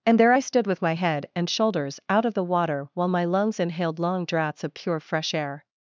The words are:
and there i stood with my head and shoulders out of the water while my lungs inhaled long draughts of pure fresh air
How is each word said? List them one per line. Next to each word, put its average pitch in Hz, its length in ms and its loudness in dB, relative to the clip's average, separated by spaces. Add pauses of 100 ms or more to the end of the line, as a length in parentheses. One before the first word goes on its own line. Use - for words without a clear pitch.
and 226 140 6
there 233 140 8
i 254 100 6
stood 240 260 0
with 196 140 -2
my 165 140 0
head 165 420 -2
and 175 140 -2
shoulders 175 600 -2
out 214 160 4
of 220 80 -2
the 196 80 -2
water 165 520 0
while 180 140 0
my 180 160 2
lungs 196 360 0
inhaled 170 400 -2
long 175 240 -2
draughts 160 400 -2
of 151 100 -8
pure 170 240 -4
fresh - 360 -4
air 143 300 -6 (180)